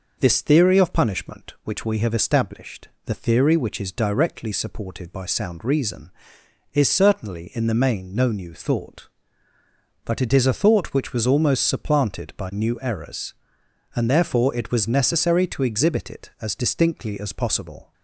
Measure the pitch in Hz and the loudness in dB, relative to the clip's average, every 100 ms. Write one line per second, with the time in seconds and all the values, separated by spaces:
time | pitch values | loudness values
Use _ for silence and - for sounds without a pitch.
0 | _ _ 131 - - 156 180 190 180 165 | _ _ 2 2 4 6 6 4 2 2
1 | 123 95 - - - - - 104 113 110 | 0 -2 -8 -14 -16 -14 -8 -6 -2 0
2 | 113 110 - 143 113 - - - - _ | 0 0 2 2 0 -8 -16 -18 -20 _
3 | - 110 - 117 143 165 117 - 98 - | -10 -4 0 2 4 2 0 -4 -6 -2
4 | 107 104 165 - 110 - 107 - 95 - | -2 2 0 -2 -4 -2 -2 -6 -8 -10
5 | 87 92 92 - 95 85 113 151 107 - | -10 -8 -4 -4 -4 -4 -2 -2 -2 -6
6 | 73 _ - - _ _ _ 147 139 - | -16 _ -20 -20 _ _ _ 0 2 4
7 | 202 202 110 85 87 117 113 113 131 104 | 4 2 -6 -10 -8 -2 0 2 2 0
8 | 92 101 127 104 87 82 - 117 - - | -4 0 0 0 -6 -8 -2 -2 -4 -18
9 | - _ _ _ _ _ _ _ _ _ | -20 _ _ _ _ _ _ _ _ _
10 | - 117 117 135 127 - 208 220 - 139 | -6 -2 2 4 4 4 4 4 2 -4
11 | - 123 113 143 156 135 - 131 - 147 | -2 0 2 2 2 2 2 0 0 0
12 | 113 - 78 - 92 98 113 120 131 92 | 0 -4 -12 -8 -6 -2 -2 -2 -4 -6
13 | 78 - - _ _ _ _ _ _ 123 | -8 -10 -10 _ _ _ _ _ _ -2
14 | 117 147 175 120 127 120 113 120 107 131 | 2 2 2 2 2 0 -2 0 2 2
15 | 135 165 175 175 185 - 127 110 156 135 | 2 2 2 2 0 -2 -2 2 2 0
16 | - - - _ 110 - 120 - 170 165 | -6 -16 -18 _ -6 -2 -2 2 0 0
17 | 110 101 101 - 113 - 82 76 - _ | -8 -6 -8 -4 -2 -2 -4 -14 -20 _